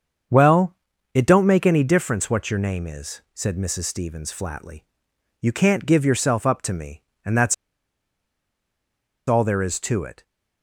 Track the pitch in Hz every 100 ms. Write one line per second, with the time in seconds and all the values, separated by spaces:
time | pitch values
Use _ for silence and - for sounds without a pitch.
0 | _ _ _ 127 147 165 185 _ _ _
1 | _ 131 127 190 196 190 185 165 131 175
2 | - 107 - 110 - 104 98 92 85 73
3 | 71 - _ - 107 87 95 - 85 -
4 | 85 80 78 - 90 76 - 80 _ _
5 | _ _ _ _ 117 - 196 185 127 160
6 | 139 123 143 117 135 127 - 87 73 73
7 | _ _ 95 113 120 - _ _ _ _
8 | _ _ _ _ _ _ _ _ _ _
9 | _ _ - 117 107 98 95 - - 113
10 | 65 - _ _ _ _